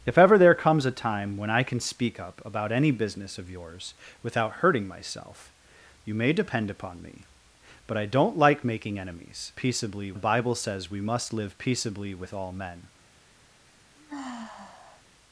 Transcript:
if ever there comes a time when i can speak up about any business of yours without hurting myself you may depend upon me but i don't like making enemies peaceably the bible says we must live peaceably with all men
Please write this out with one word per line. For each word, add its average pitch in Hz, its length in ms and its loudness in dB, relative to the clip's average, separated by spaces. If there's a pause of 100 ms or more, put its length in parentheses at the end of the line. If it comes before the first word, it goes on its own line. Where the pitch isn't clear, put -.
if 120 140 2
ever 190 220 10
there 175 160 10
comes 156 320 4
a 127 40 2
time 101 460 -4
when 104 140 -4
i 117 100 4
can 127 180 -2
speak - 400 -4
up 92 240 -12
about 107 280 -4
any 139 180 4
business 104 480 -4
of 92 140 -12
yours 87 420 -14 (300)
without 113 300 0
hurting 135 340 2
myself - 680 -14 (500)
you 107 120 -6
may 120 180 4
depend 120 380 0
upon 90 320 -12
me - 240 -18 (580)
but 107 120 -4
i 107 100 -2
don't 151 280 2
like 147 300 4
making 110 320 -4
enemies 90 600 -12
peaceably 101 560 -4
the 95 60 -12
bible 113 380 0
says 95 340 -6
we 101 100 -6
must 113 320 -4
live 107 280 -6
peaceably 101 560 -4
with 90 180 -12
all 95 180 -8
men 90 360 -12 (2500)